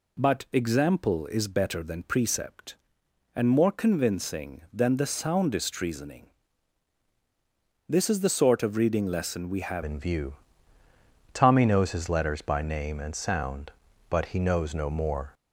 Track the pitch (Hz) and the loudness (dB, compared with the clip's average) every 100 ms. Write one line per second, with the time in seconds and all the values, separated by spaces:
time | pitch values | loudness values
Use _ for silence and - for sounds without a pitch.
0 | _ - 135 135 - 135 117 120 151 185 | _ 0 0 0 0 0 2 2 2 2
1 | 113 82 73 110 104 98 95 85 80 82 | 2 0 -2 -2 0 0 0 -2 -6 -8
2 | - 127 117 - - - - - _ _ | -2 0 0 -2 -6 -14 -20 -20 _ _
3 | _ _ _ - 120 135 185 - 226 180 | _ _ _ -2 2 4 4 4 2 4
4 | 123 92 - 82 71 67 - 101 123 131 | 2 0 -4 -8 -10 -16 -14 0 2 2
5 | 143 - 156 180 175 95 - - 87 73 | 0 -2 -2 0 0 -2 -4 -4 -6 -6
6 | 71 62 - _ _ _ _ _ _ _ | -12 -16 -20 _ _ _ _ _ _ _
7 | _ _ _ _ _ _ _ _ - 160 | _ _ _ _ _ _ _ _ -2 0
8 | - 202 190 - 135 117 110 107 117 107 | 0 0 0 4 4 4 0 2 2 2
9 | 98 85 - 87 87 95 - 90 78 73 | 0 -2 -4 -8 -6 -6 -6 -6 -6 -6
10 | 87 82 69 69 _ _ _ _ _ _ | -4 -2 -4 -12 _ _ _ _ _ _
11 | _ _ _ - 131 131 117 98 95 87 | _ _ _ 4 6 6 6 4 2 -2
12 | 85 82 78 76 - 73 76 76 73 73 | -2 -2 -2 -4 -4 -4 -2 -6 -6 -8
13 | 76 - - 87 67 69 73 _ _ _ | -8 -8 -4 -4 -4 -8 -14 _ _ _
14 | _ 85 78 92 90 87 78 78 73 78 | _ -2 -2 -2 0 0 0 -4 -4 -2
15 | 78 71 69 _ _ | -2 -4 -8 _ _